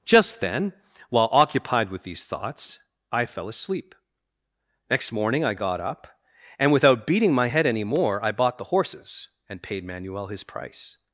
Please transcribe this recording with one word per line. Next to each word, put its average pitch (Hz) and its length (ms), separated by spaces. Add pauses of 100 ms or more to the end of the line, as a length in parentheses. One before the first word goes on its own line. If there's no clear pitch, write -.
"Just - 340
then, 127 340 (360)
while 113 220
occupied 120 580
with 92 140
these 87 220
thoughts, - 540 (320)
I 120 140
fell 92 220
asleep. - 480 (920)
Next - 220
morning 117 340
I 113 80
got 92 260
up, 104 280 (520)
and 143 120
without 135 360
beating 190 260
my 123 140
head 151 200
any 110 180
more 107 400
I 110 80
bought 120 260
the - 120
horses - 580 (200)
and 95 140
paid 98 220
Manuel 92 440
his 98 160
price. - 540 (160)